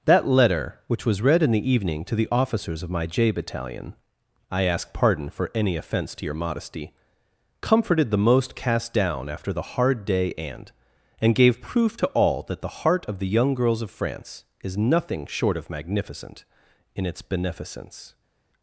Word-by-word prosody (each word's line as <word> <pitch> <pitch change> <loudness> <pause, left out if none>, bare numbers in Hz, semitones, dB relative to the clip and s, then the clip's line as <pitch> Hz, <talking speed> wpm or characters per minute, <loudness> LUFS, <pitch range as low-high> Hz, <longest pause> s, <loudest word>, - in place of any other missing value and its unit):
That - - +7
letter, 120 - +3
which - - -3
was 105 -3 +1
read 155 +7 +5
in 150 - +4
the 110 +3 +1
evening 90 -11 0
to 115 - -3
the 110 0 +1
officers 110 -10 -1
of 90 - -8
my 85 -2 -2
j 110 +8 +2
battalion, 65 - -6 0.6
I 95 +1 0
ask 90 -2 -1
pardon 70 -1 +2
for - - -5
any 105 -6 0
offense 80 - -4
to - - -9
your 75 - -3
modesty, 80 -1 -7 0.7
comforted 175 - +3
the 105 - +2
most 125 +5 +4
cast 115 -1 -2
down 80 - 0
after 75 - -5
the - - -7
hard 125 -4 +1
day 95 -2 0
and 75 -6 -9 0.5
and 115 0 +5
gave 125 -2 +6
proof 230 -2 0
to - - +1
all - - +2
that - - -7
the - - -8
heart 175 +2 +2
of 100 -2 -6
the 95 - -2
young 120 +8 +3
girls 120 -3 +1
of 110 -5 -6
France - - -7 0.2
is 95 0 -6
nothing 110 - +1
short - - -1
of - - -10
magnificent' 95 +7 -6 0.5
in 95 - -3
its 90 - -6
beneficence. 90 -2 -7
105 Hz, 180 wpm, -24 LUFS, 85-125 Hz, 0.7 s, That